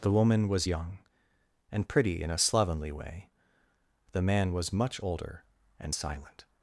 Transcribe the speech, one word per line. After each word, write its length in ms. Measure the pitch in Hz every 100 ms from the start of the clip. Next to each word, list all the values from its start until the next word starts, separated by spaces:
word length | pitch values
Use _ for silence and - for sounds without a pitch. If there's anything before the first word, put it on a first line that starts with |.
The 100 | 104
woman 360 | 104 113 110 104
was 200 | 95
young, 340 | 90 82 85 95 _ _ _ _ _ _ _
and 160 | 107 -
pretty 340 | 147 110 85
in 80 | 80
a 80 | 82
slovenly 540 | - 113 95 80 76
way. 380 | 73 73 82 - _ _ _ _ _ _ _ _
The 100 | 95
man 300 | 92 101 92
was 200 | 87 85
much 280 | 98 127 -
older, 440 | 98 85 - - _ _ _ _
and 160 | 76
silent. 520 | - 73 71 71 - - _